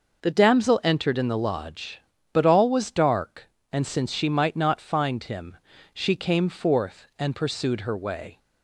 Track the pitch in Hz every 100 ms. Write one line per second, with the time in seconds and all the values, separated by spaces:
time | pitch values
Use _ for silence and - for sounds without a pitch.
0 | _ _ 170 160 208 254 226 226 165 160
1 | 147 127 123 113 113 85 80 80 - -
2 | _ _ _ 160 160 175 240 262 214 -
3 | 151 110 82 - - _ _ 139 139 156
4 | 127 - 151 147 156 165 156 147 - 156
5 | 143 123 - 98 85 87 _ - - -
6 | - 185 - 170 180 - 170 135 95 -
7 | - - 143 131 151 - 135 120 104 104
8 | 98 85 85 - _ _